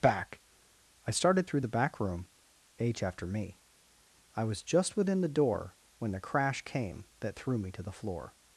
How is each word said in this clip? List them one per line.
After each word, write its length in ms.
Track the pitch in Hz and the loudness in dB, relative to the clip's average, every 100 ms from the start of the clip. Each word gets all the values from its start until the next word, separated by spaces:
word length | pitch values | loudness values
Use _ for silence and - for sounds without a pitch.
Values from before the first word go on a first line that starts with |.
"Back!" 380 | 220 196 - - _ - - _ _ _ | 6 4 -4 -14 _ -20 -20 _ _ _
I 60 | - | -4
started 360 | - 180 185 | 4 4 4
through 160 | 180 147 | 2 0
the 80 | 120 | 0
back 320 | 113 139 - | 2 0 0
room, 280 | 101 87 90 _ _ _ _ - | -2 -2 -8 _ _ _ _ -2
H. 240 | 120 117 | -2 0
after 240 | 95 - 87 | -2 -4 -4
me. 340 | 104 98 - _ _ _ _ _ _ _ - | -4 -6 -12 _ _ _ _ _ _ _ -4
I 80 | |
was 180 | 110 104 | -2 -2
just 340 | - 170 185 - | 2 2 2 0
within 260 | 190 190 | 0 2
the 60 | 170 | 2
door 480 | 147 135 92 90 - _ _ | 4 2 2 -4 -14 _ _
when 140 | 113 | -4
the 80 | 95 | -4
crash 420 | - 147 139 127 | 0 0 2 -2
came 440 | - 139 104 73 - _ | -6 -4 -4 -8 -16 _
that 140 | 117 - | -8 -6
threw 220 | - 123 | -2 -2
me 140 | 95 | -2
to 100 | 92 | -8
the 100 | 92 | -10
floor. 440 | - 107 85 - _ _ | -8 -8 -6 -10 _ _